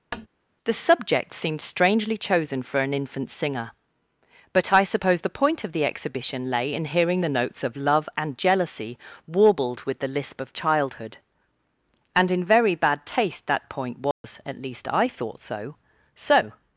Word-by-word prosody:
The 230 - 0
subject 335 +9 +4
seemed 155 -3 -2
strangely 215 +4 +2
chosen 160 -10 -1
for 135 +2 -2
an 135 +1 -1
infant 135 -1 -5
singer; 130 -8 -1 0.8
but 185 +1 +2
I 190 +1 +8
suppose 185 -4 +2
the 190 - -5
point 295 +4 +1
of - - -6
the 155 -3 0
exhibition 130 -1 -4
lay 125 +4 -1
in 160 - -3
hearing 175 +4 +1
the 160 -4 -1
notes 120 0 -2
of 125 +2 -4
love 145 +2 +1
and 150 -3 -4
jealousy 170 - +1 0.3
warbled 165 - +3
with 135 - -5
the 135 - -3
lisp 140 +1 -3
of 135 - -9
childhood; 140 -8 -1 1.0
and 185 0 +4
in 180 0 0
very 220 0 +5
bad 145 -2 0
taste 210 -1 -1
that - - -1
point 125 -4 -7
was: 140 +3 -4
at 140 - -10
least 130 -2 -5
I 230 - +2
thought 250 - -8
so - - -8 0.4
so. - - +3
150 Hz, 165 wpm, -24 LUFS, 135-185 Hz, 1.0 s, I